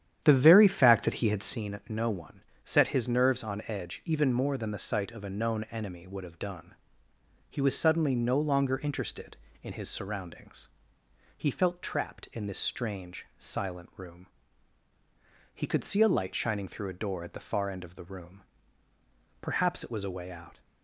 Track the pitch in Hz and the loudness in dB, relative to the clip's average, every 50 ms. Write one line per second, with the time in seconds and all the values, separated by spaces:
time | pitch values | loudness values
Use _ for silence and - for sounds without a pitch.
0 | _ _ _ _ _ 160 143 131 127 156 175 208 220 190 - - 139 123 117 110 | _ _ _ _ _ 6 6 10 10 10 10 12 10 8 6 6 8 8 8 8
1 | - - - - 120 104 104 98 - - - 120 107 104 101 104 _ - 107 110 | 4 -2 -2 2 0 0 2 0 -2 -2 -2 -2 -4 -6 -6 -8 _ -6 -4 -2
2 | 117 117 104 87 78 - - 98 - _ - - _ - - 151 135 - - 131 | 0 0 -2 -4 -6 -12 -18 -20 -20 _ -20 -20 _ 0 2 2 2 4 2 0
3 | 113 120 120 123 127 131 127 - 117 110 101 101 - - 110 98 90 85 - - | 0 2 2 4 4 2 2 0 -4 -6 -6 -6 -4 -4 -4 -6 -6 -8 -12 -10
4 | _ 170 160 143 147 135 120 120 131 143 139 123 113 107 104 95 - - 123 107 | _ -4 0 2 2 2 2 2 0 0 -2 -2 -4 -4 -4 -4 -4 -2 -2 -2
5 | 98 - - 110 104 98 95 104 113 117 113 107 110 - 117 113 107 98 90 85 | -2 -4 -8 -8 -8 -6 -4 -2 0 0 0 -2 -4 -4 -6 -6 -6 -6 -8 -10
6 | 85 92 98 98 90 85 85 _ - 101 95 82 - 90 - _ _ _ _ _ | -12 -8 -8 -8 -8 -8 -10 _ -8 -8 -8 -10 -12 -18 -20 _ _ _ _ _
7 | _ _ _ _ _ _ _ _ _ _ - 147 135 139 - - - 160 156 165 | _ _ _ _ _ _ _ _ _ _ -4 0 0 2 2 4 2 2 4 4
8 | 156 143 131 120 117 120 127 143 156 151 143 139 139 127 131 131 - 147 143 - | 2 2 2 2 2 2 2 2 2 2 2 2 2 0 0 -2 -2 -4 -2 -2
9 | 117 - - - - - - - - - - - - 110 92 107 101 - - - | -4 -4 -6 -8 -12 -14 -16 -20 -20 -20 -20 -12 -10 -8 -8 -6 -4 -4 -4 -4
10 | 101 98 107 98 92 87 78 - - - - - - - _ _ _ _ _ _ | -4 -4 -4 -6 -6 -8 -12 -14 -18 -18 -16 -16 -18 -18 _ _ _ _ _ _
11 | _ _ _ _ _ _ _ _ - 147 - - 185 175 180 - - - - 147 | _ _ _ _ _ _ _ _ -4 -4 0 2 0 0 0 -4 -10 -6 -4 -4
12 | 110 82 - - - - - 117 104 101 92 - - - - - 123 110 104 95 | -4 -6 -10 -16 -18 -10 -6 -6 -4 -2 -2 -2 -2 -2 -2 -4 -4 -4 -4 -6
13 | 90 90 90 - - _ _ _ - - - 117 101 95 90 90 85 - _ - | -8 -10 -14 -16 -16 _ _ _ -10 -6 -4 -2 -2 -4 -6 -8 -12 -14 _ -12
14 | 92 87 85 87 92 _ _ _ _ _ _ _ _ _ _ _ _ _ _ _ | -12 -12 -12 -16 -20 _ _ _ _ _ _ _ _ _ _ _ _ _ _ _
15 | _ _ _ _ _ _ _ - _ _ _ - 151 - - 143 - - - 202 | _ _ _ _ _ _ _ -20 _ _ _ -6 -4 -2 -2 -2 0 0 2 4
16 | 214 220 160 107 95 95 - - - 120 107 101 98 95 - - 104 95 90 - | 4 4 4 0 0 -4 -6 -4 -2 -2 -2 -2 -4 -6 -6 -6 -6 -6 -6 -4
17 | - 101 95 87 85 85 - - - - - 104 101 98 95 92 90 85 87 - | -4 -4 -4 -4 -6 -8 -10 -12 -8 -4 -2 -2 -2 -2 -4 -6 -10 -12 -12 -14
18 | 87 87 95 92 85 85 92 98 - _ _ _ _ _ _ _ _ _ _ _ | -12 -10 -10 -12 -12 -14 -18 -20 -20 _ _ _ _ _ _ _ _ _ _ _
19 | _ _ _ _ _ _ _ _ - 147 - - 180 180 - - - - 120 107 | _ _ _ _ _ _ _ _ -6 -6 -2 0 0 0 -2 -4 -8 -6 -6 -4
20 | 98 98 90 92 87 92 87 85 85 - - - _ _ _ _ | -4 -4 -6 -6 -8 -10 -12 -12 -14 -18 -20 -20 _ _ _ _